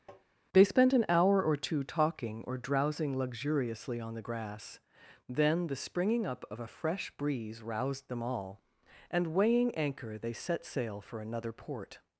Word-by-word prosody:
They 190 +1 +11
spent 255 +6 +6
an 240 -4 +6
hour 185 +3 +6
or 155 -4 +2
two 145 0 -2
talking 140 -9 -1
or 130 - -5
drowsing 140 +2 0
luxuriously 125 -2 -2
on 115 0 -7
the 115 - -7
grass; 110 -2 -8 0.5
then 155 +6 +3
the 140 -3 -4
springing 210 - 0
up 125 -3 -6
of 105 - -8
a 120 - -7
fresh 165 - -3
breeze 115 -6 -4
roused 130 +5 -4
them 125 -2 -4
all, 110 -5 -5 0.5
and 175 -2 0
weighing 235 +6 +4
anchor 135 -8 -3
they 115 +1 -4
set 170 +7 -3
sail 120 -10 -4
for 110 +2 -10
another 115 +1 -5
port. - - -10
135 Hz, 160 wpm, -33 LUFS, 115-165 Hz, 0.5 s, They